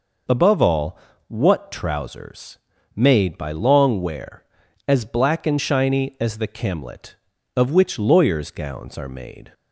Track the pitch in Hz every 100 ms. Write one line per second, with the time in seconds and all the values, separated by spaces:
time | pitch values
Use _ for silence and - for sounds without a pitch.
0 | _ _ - 123 185 190 104 78 76 -
1 | _ _ _ 110 151 - - - 87 73
2 | 64 - 50 - - - _ _ _ -
3 | 135 123 92 - 76 78 117 143 139 104
4 | 87 73 50 - _ _ _ _ - 139
5 | 107 120 135 160 160 147 - 135 135 135
6 | 135 _ 117 107 110 - 107 85 62 50
7 | - _ _ _ _ - 127 170 185 -
8 | 104 175 127 78 73 - 73 60 55 -
9 | 69 65 58 50 52 _ _